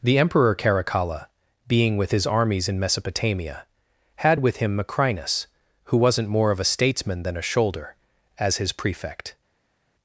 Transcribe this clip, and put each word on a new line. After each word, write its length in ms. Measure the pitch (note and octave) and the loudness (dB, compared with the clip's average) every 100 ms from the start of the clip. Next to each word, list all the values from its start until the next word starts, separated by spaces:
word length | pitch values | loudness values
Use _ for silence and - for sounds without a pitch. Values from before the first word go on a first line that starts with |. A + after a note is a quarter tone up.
The 140 | A#2+ C3+ | 4 4
Emperor 380 | D#3+ E3 A#2+ | 4 4 4
Caracalla, 720 | G2+ A2+ F#2+ F2+ G2 F2 D#2 - _ _ _ - | 4 2 2 0 -2 -2 -6 -12 _ _ _ 0
being 280 | A#2 A#2 | 2 2
with 180 | G#2 G2 | 2 0
his 160 | G#2+ F#2 | 0 2
armies 420 | A2 A2+ F#2+ F2+ | 0 2 0 -2
in 100 | F#2+ | -2
Mesopotamia, 840 | F#2+ - G2 - A2+ F#2+ D#2+ C#2+ - _ _ _ _ - | -2 -2 -4 -4 -2 -2 -6 -12 -18 _ _ _ _ 0
had 240 | D#3 D#3+ | 2 4
with 180 | B2+ - | 2 0
him 180 | A2 G2+ | -2 -2
Macrinus, 720 | G2 - C3+ F#2 D2+ - - _ _ _ - | -4 -2 -2 -2 -4 -6 -6 _ _ _ -2
who 120 | A#2+ | 2
wasn't 320 | B2 A#2+ G#2+ | 4 2 0
more 220 | G#2+ G#2+ | 0 2
of 80 | F#2+ | 0
a 40 | |
statesman 600 | F#2 - C3 B2+ - F2+ | -2 0 0 0 -4 -4
than 120 | F2 E2+ | -4 -6
a 60 | |
shoulder, 540 | - B2 G#2+ F2 D2 _ _ _ _ - | -2 0 0 -2 -12 _ _ _ _ -4
as 200 | G2+ F2+ | -2 0
his 140 | F#2+ | -4
prefect. 640 | - G#2 F2 D#2 - - _ _ _ _ _ _ _ | -2 -4 -4 -10 -12 -16 _ _ _ _ _ _ _